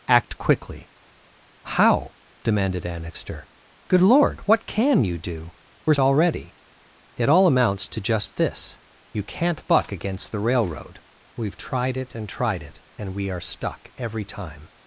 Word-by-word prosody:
"Act - - +4
quickly! - - -1 0.7
How?" - - +3 0.3
demanded 95 -5 0
Annixter. 85 -1 -7 0.4
"Good 180 -1 +5
Lord! 250 +10 +6
what 220 +2 +3
can 250 - +3
you 85 -4 -2
do? 80 0 -8 0.3
We're 155 - +5
already. 140 +5 +2 0.6
It 120 - 0
all 180 +5 +7
amounts 125 - +2
to 110 - -4
just 110 0 0
this: - - -1 0.3
YOU 105 -3 -3
CAN'T 170 +10 -3
BUCK - - +3
AGAINST 95 0 -5
THE 105 - -4
RAILROAD. 110 - -1 0.3
We've 110 -4 -5
tried 130 -1 -2
it 130 -1 -6
and 110 -2 -7
tried 110 - -2
it, 70 - -16
and 95 -2 -7
we 100 -1 -3
are 90 -1 -4
stuck 90 - -5
every 115 -3 -4
time. 80 -7 -10
110 Hz, 150 wpm, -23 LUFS, 95-130 Hz, 0.7 s, all